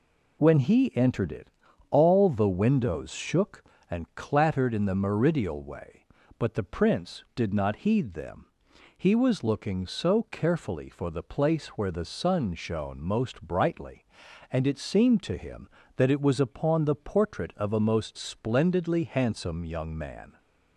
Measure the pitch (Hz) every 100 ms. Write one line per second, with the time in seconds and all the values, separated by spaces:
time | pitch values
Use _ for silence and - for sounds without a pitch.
0 | _ _ _ _ 151 156 127 240 262 -
1 | 127 - 90 - - _ _ _ _ 135
2 | 165 190 202 110 104 90 113 139 107 78
3 | 65 - - 156 208 - _ _ _ 87
4 | 80 - - 143 156 139 127 110 101 95
5 | 98 104 139 151 92 73 71 65 - _
6 | _ _ _ - 117 - 101 - 220 127
7 | 82 - _ - 110 104 98 110 208 220
8 | 123 80 64 50 - _ _ - - _
9 | 185 226 262 202 110 107 104 92 92 -
10 | 170 214 - - 156 170 - 82 82 -
11 | 87 82 - - 143 160 - - 98 85
12 | 82 - 175 185 110 85 - 82 69 67
13 | 82 110 131 - 85 87 147 - 67 64
14 | _ - - - - 131 131 135 - 190
15 | 254 226 - 87 76 62 - - _ -
16 | 131 143 143 131 131 - 160 160 147 143
17 | - 202 214 - 85 - 104 107 107 110
18 | - - - - 113 120 175 180 165 170
19 | 147 131 123 98 92 82 82 82 80 80
20 | 71 57 53 _ _ _ _